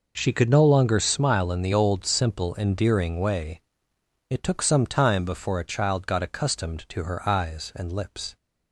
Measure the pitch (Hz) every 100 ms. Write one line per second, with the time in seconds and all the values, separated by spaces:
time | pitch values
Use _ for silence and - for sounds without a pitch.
0 | _ - - 120 117 143 151 139 123 107
1 | - - 139 107 90 90 92 104 104 98
2 | - - 120 - 87 - 104 95 113 107
3 | 85 85 101 95 78 82 _ _ _ _
4 | _ _ _ 131 - 185 - 147 117 -
5 | 131 98 90 87 - 92 85 - 101 95
6 | 92 92 90 - 147 - 85 80 - -
7 | 85 87 - 98 85 80 - - 92 95
8 | 98 - - _ _ _ _